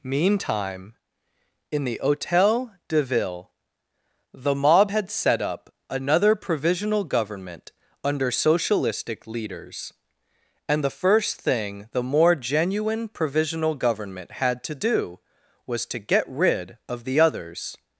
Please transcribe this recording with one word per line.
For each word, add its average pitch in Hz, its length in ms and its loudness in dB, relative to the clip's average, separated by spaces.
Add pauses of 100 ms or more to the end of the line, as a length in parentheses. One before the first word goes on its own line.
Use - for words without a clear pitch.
Meantime 117 920 -2 (760)
in 147 100 -2
the 123 180 -2
Hôtel 196 680 2 (160)
de 156 160 2
Ville 101 480 -2 (840)
the 135 220 0
mob 170 380 6
had 202 200 -2
set 117 300 0
up 92 320 -6 (160)
another 156 480 2
provisional 180 680 -2
government 98 680 -4 (320)
under 139 260 0
Socialistic 147 960 0
leaders, 95 680 -8 (760)
and 151 160 2
the 135 60 2
first 202 500 0
thing 107 520 -2
the 127 100 0
more 156 340 4
genuine 196 720 -2
provisional 160 680 0
government 104 580 -2
had 127 320 -2
to 156 100 -6
do 135 460 -2 (460)
was 120 200 -2
to - 120 -8
get 170 300 0
rid 120 480 0 (140)
of 120 160 -6
the 131 120 2
others. 101 560 0 (260)